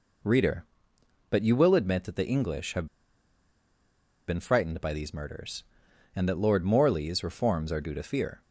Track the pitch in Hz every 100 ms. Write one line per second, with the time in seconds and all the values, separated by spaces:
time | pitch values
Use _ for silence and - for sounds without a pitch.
0 | _ _ 104 127 95 90 - _ _ _
1 | _ _ _ 104 110 120 175 185 95 92
2 | - 87 - 135 104 71 - 92 80 _
3 | _ _ _ _ _ _ _ _ _ _
4 | _ _ - 85 - 123 85 82 80 76
5 | 76 76 73 - - - - _ _ _
6 | _ - 92 87 107 101 87 113 147 85
7 | 76 87 87 - 120 85 78 80 76 69
8 | - 139 95 - _